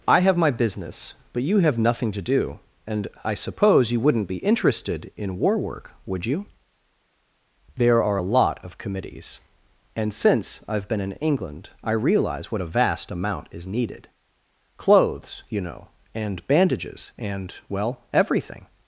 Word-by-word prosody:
I - - +7
have 190 0 +5
my 165 -3 +4
business, 115 -5 -3 0.2
but 120 - -2
you 200 +9 +3
have 155 -9 +3
nothing 115 0 +1
to 100 - -5
do, - - 0 0.3
and 105 -2 -3 0.2
I 110 -1 -1
suppose 130 - +4
you 120 - +1
wouldn't 115 -6 +2
be 95 - -4
interested 220 +3 +1
in 95 -3 -5
war - - +2
work, - - -7
would 95 -2 -4
you? 160 - -2 1.3
There 120 -1 +5
are 105 -2 +1
a 95 -1 -2
lot 130 +4 +3
of 90 - -14
committees, 95 -3 -8 0.6
and 105 -1 -1
since - - +3
I've 105 -2 -3
been 110 -3 -2
in 95 0 -6
England 130 - -3
I 110 - -2
realize 130 - +1
what 110 -4 -3
a 85 -3 -7
vast - - +1
amount 90 -2 -4
is 85 +2 -12
needed. 115 +4 -4 0.7
Clothes, - - +3
you 105 - -2
know, 85 -4 -10 0.3
and 105 -6 -5
bandages, 175 +7 +2
and 100 -4 -6 0.2
well, 105 +6 -4
everything." - - +1
110 Hz, 160 wpm, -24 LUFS, 95-125 Hz, 1.3 s, I